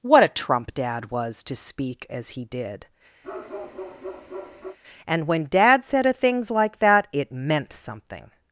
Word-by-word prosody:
What 275 +4 +8
a - - +5
trump 120 -3 -2
dad 120 -5 -6
was 115 -2 -4
to 135 - -5
speak 125 +2 -3
as 120 - -6
he 125 -2 -11
did! 115 -4 -10 2.2
And 165 -1 -2
when 165 -2 -1
dad 235 - +6
said 265 -1 0
a 260 - +4
things 250 -2 0
like 215 -1 0
that, 205 -1 +5
it 140 -2 -4
meant 140 +2 -3
something! - - -7
150 Hz, 150 wpm, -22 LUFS, -, 2.2 s, What